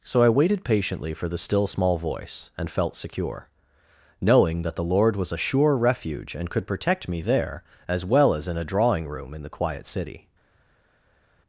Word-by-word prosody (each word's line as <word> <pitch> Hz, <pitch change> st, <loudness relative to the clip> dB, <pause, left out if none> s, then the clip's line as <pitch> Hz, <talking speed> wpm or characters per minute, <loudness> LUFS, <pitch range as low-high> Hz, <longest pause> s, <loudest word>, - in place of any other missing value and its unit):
So 125 Hz, -3 st, +3 dB
I 120 Hz, -, +8 dB
waited 175 Hz, -, +3 dB
patiently 95 Hz, -8 st, -1 dB
for 85 Hz, +2 st, -5 dB
the 85 Hz, -, -4 dB
still 100 Hz, +3 st, +1 dB
small 90 Hz, -3 st, +1 dB
voice, 80 Hz, -1 st, -5 dB
and -, -, -5 dB
felt -, -, -2 dB
secure; -, -, -5 dB, 0.7 s
knowing 85 Hz, +1 st, +4 dB
that 85 Hz, -, -4 dB
the -, -, -3 dB
Lord 100 Hz, +6 st, +3 dB
was 95 Hz, -3 st, -3 dB
a 85 Hz, -, -3 dB
sure 140 Hz, -, +3 dB
refuge, 120 Hz, -, -1 dB
and 85 Hz, 0 st, -6 dB
could -, -, -2 dB
protect -, -, -1 dB
me 85 Hz, -2 st, -4 dB
there -, -, -1 dB, 0.2 s
as 90 Hz, 0 st, -2 dB
well 140 Hz, +7 st, +5 dB
as 75 Hz, +3 st, -5 dB
in 85 Hz, -, -3 dB
a 85 Hz, -, -3 dB
drawing 95 Hz, -2 st, +1 dB
room 70 Hz, -1 st, -10 dB
in 80 Hz, -, -11 dB
the 75 Hz, -, -11 dB
quiet -, -, -5 dB
city. -, -, -7 dB
90 Hz, 190 wpm, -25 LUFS, 85-115 Hz, 0.7 s, I